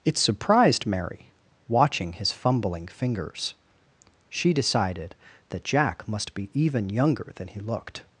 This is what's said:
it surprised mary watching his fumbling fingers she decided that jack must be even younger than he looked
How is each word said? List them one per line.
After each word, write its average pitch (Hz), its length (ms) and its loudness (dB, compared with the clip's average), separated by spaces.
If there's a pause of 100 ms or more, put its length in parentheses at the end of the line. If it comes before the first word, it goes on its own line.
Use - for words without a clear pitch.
it 156 140 2
surprised 202 680 4
mary 92 440 -6 (360)
watching 117 460 2
his - 180 -2
fumbling 101 560 0
fingers - 640 -6 (760)
she - 220 0
decided 92 640 0 (360)
that 90 140 -8
jack - 440 0
must 107 260 -6
be 101 220 -6
even 139 340 0
younger 131 460 0
than 92 140 -12
he 104 100 -12
looked 107 420 -8 (180)